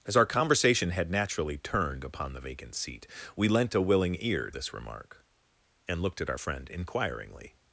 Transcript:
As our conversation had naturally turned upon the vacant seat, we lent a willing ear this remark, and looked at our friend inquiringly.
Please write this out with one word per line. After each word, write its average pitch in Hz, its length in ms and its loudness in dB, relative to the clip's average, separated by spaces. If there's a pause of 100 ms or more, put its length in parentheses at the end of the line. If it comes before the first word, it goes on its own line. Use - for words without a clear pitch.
As 107 120 4
our 113 80 10
conversation 123 640 4
had 87 220 0
naturally 85 460 0
turned 71 460 -2
upon 67 300 -8
the 65 80 -10
vacant 64 320 -12
seat, - 320 -8 (300)
we 107 120 2
lent 110 280 4
a 101 60 6
willing 92 380 4
ear 78 300 -2
this - 240 -8
remark, 57 500 -12 (640)
and 87 140 -2
looked 92 200 -2
at - 80 -2
our 64 100 -2
friend 69 320 -6
inquiringly. 60 840 -4 (200)